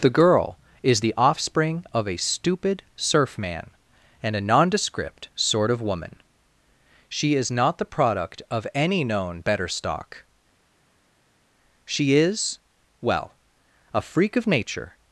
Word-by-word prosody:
The 135 - +7
girl 165 +7 +5 0.2
is 125 -5 +4
the 110 -1 +1
offspring 160 +2 +2
of 115 -2 -1
a 95 - -3
stupid 185 - -1
surf 150 -5 +2
man 90 -6 -7 0.5
and 110 -1 -2
a 105 - -1
nondescript 165 - +2
sort 110 -1 +2
of 120 -1 0
woman. 95 -7 -5 0.9
She 150 -1 +1
is 130 -3 0
not 120 0 +1
the - - -5
product - - 0
of 115 -2 -4
any 160 +5 +1
known 95 -8 -3
better 95 0 0
stock; - - -6 1.6
she 140 -1 +2
is, 175 +9 +3 0.4
well, - - -2 0.6
a - - +1
freak 200 +9 0
of 245 -2 +1
nature! 160 - -1
130 Hz, 130 wpm, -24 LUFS, 105-165 Hz, 1.6 s, The